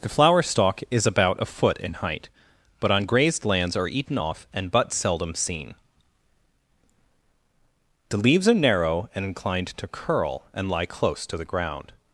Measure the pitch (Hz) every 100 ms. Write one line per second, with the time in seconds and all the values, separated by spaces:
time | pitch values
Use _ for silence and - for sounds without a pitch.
0 | 107 - 151 175 - - 95 - - 120
1 | 107 98 92 - - - 113 - 87 85
2 | 90 78 - _ _ _ _ _ 104 101
3 | 98 120 156 160 107 92 90 98 92 135
4 | 139 127 78 - - - 95 117 - -
5 | 98 82 82 80 - 82 65 - _ _
6 | _ _ _ _ _ _ _ _ _ _
7 | _ _ _ _ _ _ _ _ _ _
8 | _ 101 117 175 196 233 139 95 80 85
9 | 110 98 98 92 101 92 90 - - -
10 | - 147 78 65 _ - 98 85 87 -
11 | 104 73 - 82 80 92 85 71 - -
12 | _